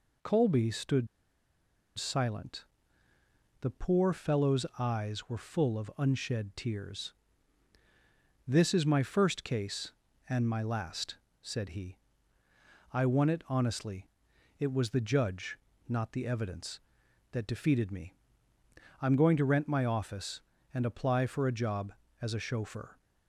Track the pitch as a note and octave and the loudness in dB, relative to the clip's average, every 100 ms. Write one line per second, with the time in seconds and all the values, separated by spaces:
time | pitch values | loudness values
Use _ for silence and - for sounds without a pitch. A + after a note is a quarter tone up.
0 | _ _ - G#3+ A#3 C3+ A2+ - - C#3 | _ _ 0 4 6 4 2 -2 0 0
1 | A#2 _ _ _ _ _ _ _ _ - | 0 _ _ _ _ _ _ _ _ -10
2 | - C#3 B2 G#2 - - - _ _ _ | -4 -2 -2 -4 -10 -16 -18 _ _ _
3 | _ _ _ _ _ _ C3 - - F3+ | _ _ _ _ _ _ -8 -4 2 4
4 | F#3 E3+ - D3 C#3 C3+ A#2+ - B2 A2+ | 4 0 0 2 4 2 0 -4 -2 -2
5 | G#2 G#2 - A#2 - - C3+ A2 G#2+ - | -4 -6 -6 -10 -6 0 0 0 -6 -2
6 | C#3 C3 - A#2 G2+ - A#2+ G#2 G2 G2+ | 0 0 -2 -4 -4 -6 -4 -4 -8 -12
7 | - _ _ _ _ _ _ _ _ _ | -12 _ _ _ _ _ _ _ _ _
8 | _ _ _ _ - C#3 F3 F#3+ D3+ D3 | _ _ _ _ 2 4 4 4 4 2
9 | B2+ G3+ F#3+ - - A#2+ G2 - - _ | 2 2 2 0 -4 -4 -4 -8 -10 _
10 | _ _ - B2+ A#2 A2+ A2 A2+ E2 - | _ _ -4 -2 0 0 -2 -4 -6 -10
11 | - - _ _ - A#2+ G2 F2+ F#2 - | -10 -12 _ _ -8 -6 -6 -8 -10 -14
12 | _ _ _ _ _ _ - - _ B2+ | _ _ _ _ _ _ -20 -20 _ 0
13 | C3 C3+ D3 E3 - C3 B2 - A2 F#2+ | 4 4 4 2 0 0 2 -2 -8 -10
14 | - _ _ _ _ _ C#3+ C3 A#2 C3+ | -14 _ _ _ _ _ -2 0 2 0
15 | G#2+ C#3 G#2+ F#2+ - - _ _ - A#2+ | 2 2 2 -4 -10 -14 _ _ -4 -2
16 | A2 C3 B2 A#2+ G2+ E2+ - - _ _ | -2 -4 -4 -2 -4 -6 -12 -14 _ _
17 | _ _ _ B2 A2 A#2 D#3+ B2+ G#2 F#2+ | _ _ _ -8 -4 -2 2 2 0 -6
18 | E2+ _ _ _ _ _ _ - - - | -12 _ _ _ _ _ _ -20 -20 -4
19 | C3 C3+ E3 D#3 C3+ C#3+ D3+ C#3+ B2 A2+ | 2 6 6 6 4 2 2 0 2 0
20 | - G2 - - _ _ _ C3 A#2+ - | -4 -8 -10 -12 _ _ _ -2 -2 0
21 | C3+ B2+ B2+ - C3 A2+ A2+ G2+ G2+ - | 0 2 0 0 -2 0 -2 -2 -4 -12
22 | _ _ A2+ A2 - A#2 G#2+ A2 - - | _ _ -4 -4 -2 -4 -4 -8 -14 -20
23 | _ _ | _ _